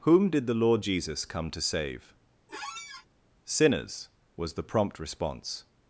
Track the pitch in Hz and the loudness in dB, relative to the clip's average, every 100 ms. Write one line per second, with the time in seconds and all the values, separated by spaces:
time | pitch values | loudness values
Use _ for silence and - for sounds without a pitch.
0 | - 180 202 151 120 113 113 113 104 92 | 8 6 6 2 0 2 4 4 2 -2
1 | 80 76 - 87 80 80 - 85 73 62 | -2 -8 -6 -6 -6 -4 -4 -2 -4 -8
2 | - _ _ _ _ - 855 1077 1077 1077 | -16 _ _ _ _ -14 -12 -12 -16 -18
3 | _ _ _ _ - - 151 90 53 - | _ _ _ _ -8 2 2 2 -4 -14
4 | - _ _ - 82 - - 113 101 - | -16 _ _ -8 -6 -6 -2 0 0 -4
5 | 80 - 80 62 - - _ _ | -12 -6 -6 -6 -12 -14 _ _